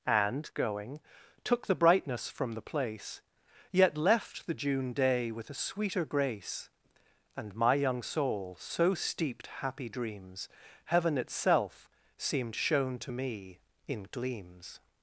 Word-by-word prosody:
And, 110 +8 +2
going, 110 +6 -3 0.4
took 245 0 +1
the 190 - +4
brightness 165 -8 +5
from 125 -5 -3
the 110 - -6
place, 115 -4 -4 0.5
Yet 185 -4 +6
left 200 +8 +2
the 165 - 0
June 135 -4 -1
day 125 -3 +2
with 110 0 -8
a - - -8
sweeter 195 +4 -1
grace, 140 - -2 0.7
And 105 -2 -7
my 115 +3 +5
young 130 -4 +1
soul 100 - -2
so 170 +3 +2
steeped 155 -6 -2
happy 135 -1 -5
dreams, 105 -5 -7 0.4
Heaven 170 -3 +3
itself 125 - +1 0.3
seemed 120 -4 -1
shown 135 -5 +2
to 125 - -7
me 115 -8 -6 0.3
in 100 -2 -5
gleams. 100 -9 -7
130 Hz, 130 wpm, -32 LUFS, 110-150 Hz, 0.7 s, Yet